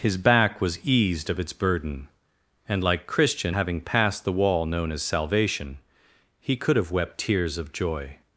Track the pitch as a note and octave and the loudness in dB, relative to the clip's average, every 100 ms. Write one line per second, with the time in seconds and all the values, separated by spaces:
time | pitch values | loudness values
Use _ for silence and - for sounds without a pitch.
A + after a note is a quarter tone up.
0 | A2 F#2 G#2+ A#2+ G#2+ - F#2 E2+ - B2+ | 0 4 6 6 4 2 -2 -2 2 4
1 | G2 E2 D#2 F2 E2+ - F#2+ F2 D2+ C#2 | 4 0 -2 -4 -4 -2 0 0 -4 -8
2 | D2 _ _ _ _ _ - G2+ F#2 F2 | -12 _ _ _ _ _ -6 0 0 0
3 | - - D3+ - F2 F#2+ F2+ E2+ - A#2+ | -2 0 0 0 -2 -2 -2 -4 -2 0
4 | G#2+ - - F#2 G2 F2 E2 E2+ E2 D2+ | 0 0 -4 2 2 2 0 -2 -2 -4
5 | - E2 D#2 G#2 G#2+ - C#2+ C#2 _ _ | -2 -2 0 0 0 -2 -8 -12 _ _
6 | _ _ _ _ - B2+ - C3 F2 F2+ | _ _ _ _ -6 -2 2 0 2 -2
7 | E2+ - - G2 E2+ D#2 D2+ - F2 D#2 | -2 -6 0 0 0 -4 -8 -4 -4 -4
8 | C#2 D2 _ | -8 -16 _